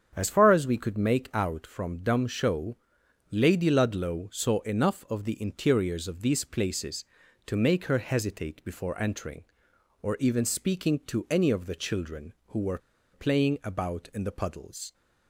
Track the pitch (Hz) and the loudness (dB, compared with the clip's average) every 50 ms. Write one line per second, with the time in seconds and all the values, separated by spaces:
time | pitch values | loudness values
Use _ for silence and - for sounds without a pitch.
0 | _ _ - 98 95 - - 196 208 214 190 165 143 127 120 113 - 120 101 104 | _ _ -6 -4 -4 0 6 8 8 8 8 6 4 0 0 0 0 -4 0 2
1 | 101 110 120 127 127 - - 110 101 87 80 80 - - - - 95 87 87 85 | 2 2 2 2 0 -2 -2 -2 0 0 -2 -6 -10 -12 -8 -6 -6 -4 -6 -4
2 | 92 113 117 123 127 120 - - - 117 87 76 78 107 123 _ _ _ _ _ | 0 0 2 2 0 -2 -2 0 0 0 0 0 -4 -8 -10 _ _ _ _ _
3 | _ _ _ _ _ _ 101 104 123 160 190 180 170 160 143 135 127 117 104 92 | _ _ _ _ _ _ 0 4 6 6 6 4 4 4 4 4 4 4 2 -2
4 | 90 87 85 82 92 101 - - - 123 110 101 - 110 104 104 135 190 196 - | -2 -2 -4 -4 -6 -10 -10 -4 0 0 0 0 0 -2 0 2 2 2 0 -2
5 | - - 113 107 104 113 107 - 107 101 - - - 147 135 110 95 90 85 85 | -6 -6 -6 -4 -2 -4 -4 -2 -4 -6 -6 0 2 4 4 4 2 0 -2 -4
6 | 82 92 85 87 101 127 147 - - _ - 123 101 92 87 - - 73 - - | -6 -8 -8 -2 0 0 0 0 -4 _ -2 -2 -2 -2 -2 -6 -8 -8 -10 -10
7 | - _ _ _ - - _ _ _ - 107 104 110 143 180 180 - - 139 120 | -14 _ _ _ -20 -20 _ _ _ -4 -2 2 2 2 2 2 0 0 -2 -2
8 | - - 131 123 107 101 - - 82 80 - - _ - 90 - 98 90 - - | 0 -2 -2 -2 -2 -2 -6 -6 -8 -8 -8 -10 _ -14 -10 -6 -6 -6 -4 -2
9 | 110 107 98 - - 80 - - - _ _ _ _ _ _ _ _ _ _ _ | -2 -4 -4 -4 -10 -12 -12 -12 -18 _ _ _ _ _ _ _ _ _ _ _
10 | - 104 107 - 135 127 117 120 113 - - - _ 190 190 175 - 160 151 139 | -4 -4 -2 2 2 2 2 2 0 0 -4 -2 _ -2 -2 0 0 0 0 0
11 | _ - - 113 - _ 156 180 185 147 113 92 90 90 85 - - - 110 95 | _ -4 -4 -4 -2 _ 0 2 4 4 2 0 -2 -6 -8 -6 -4 -4 -2 -4
12 | 85 78 78 76 73 76 - _ _ _ - 110 98 95 92 87 _ _ _ _ | -4 -6 -8 -12 -12 -14 -18 _ _ _ -6 -4 -2 -2 -4 -6 _ _ _ _
13 | _ _ _ _ - 143 139 143 139 139 143 - - 104 92 101 92 87 87 87 | _ _ _ _ -2 0 2 4 2 2 0 -2 -4 -6 -4 -4 -4 -4 -4 -6
14 | - - - 107 95 98 - - 101 87 - 76 - - - - - - _ _ | -8 -8 -6 -4 -4 -4 -4 -4 -4 -4 -4 -8 -16 -14 -14 -14 -14 -16 _ _
15 | _ _ _ _ _ | _ _ _ _ _